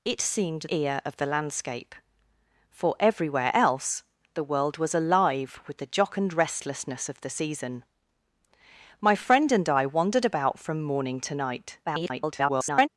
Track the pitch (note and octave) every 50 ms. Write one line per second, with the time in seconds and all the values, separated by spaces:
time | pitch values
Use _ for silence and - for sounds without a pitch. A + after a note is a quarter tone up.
0 | _ A#3+ B3 - - - - A3+ G3 E3 D#3+ D#3 - - - D#3+ D3 C#3 C#3 C3+
1 | _ D3 - - C#3+ C#3 D3 D3+ D3+ D3 - - - C3+ A#2+ A#2+ - _ - -
2 | _ _ _ _ _ _ _ _ _ _ _ _ _ _ _ - - E3 - -
3 | G3 A3 G#3+ - E3+ D3+ C#3 C3+ B2 B2+ - A#3 B3 D3+ B2+ C#3 - - - -
4 | _ _ _ _ _ _ _ E3 D3+ C#3 D3 C#3 C#3+ D3+ D3 D#3+ D#3+ D#3 - E3
5 | D#3+ E3 F3+ F#3 F#3+ D#3 C3 C3+ C3+ B2+ - - - - D3 - C#3 - - -
6 | G3+ - - G3 G3 F#3+ E3 E3 E3 D3+ - - - C#3+ C3+ - - - C3 B2
7 | - - C3+ - - C3 - - D#3+ D3+ D3+ - - B2+ B2 B2 - _ _ _
8 | _ _ _ _ _ _ _ _ _ _ _ _ _ - - - - - - _
9 | - G#3 G#3 F#3+ - - B3+ C#4 D#4 C#4+ C4 G3+ E3 D#3+ C#3+ C3+ C3+ C#3 C#3+ E3
10 | E3+ G3+ G3+ B3+ A#3+ A3+ - D3+ C#3 C3+ - - - - D#3+ D#3 D3+ D3 C#3 C#3
11 | C3+ B2+ B2+ C3 - - D3 C#3+ C#3 B2+ B2 B2 - - - _ _ E3 D3+ D#3
12 | F3 - B2+ B2+ - D#3 - - C#3 C#3+ C#3 C3 - - C#3+ D#3 C4+ D4+ _